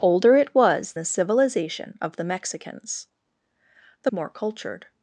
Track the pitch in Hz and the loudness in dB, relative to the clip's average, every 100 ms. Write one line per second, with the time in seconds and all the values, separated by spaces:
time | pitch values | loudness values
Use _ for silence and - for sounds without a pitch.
0 | 185 180 233 269 277 269 220 151 - 165 | 4 4 6 6 4 4 4 2 -4 -10
1 | 165 - 180 233 269 - 160 - - - | -6 -2 0 2 2 0 -6 -10 -14 -10
2 | 160 - 170 185 - 160 - - - - | -10 -6 -8 -6 -8 -12 -14 -16 -12 -14
3 | - _ _ _ _ _ _ _ _ _ | -14 _ _ _ _ _ _ _ _ _
4 | 277 196 156 - 214 220 190 185 - _ | -6 -4 -8 -6 -8 -6 -12 -12 -16 _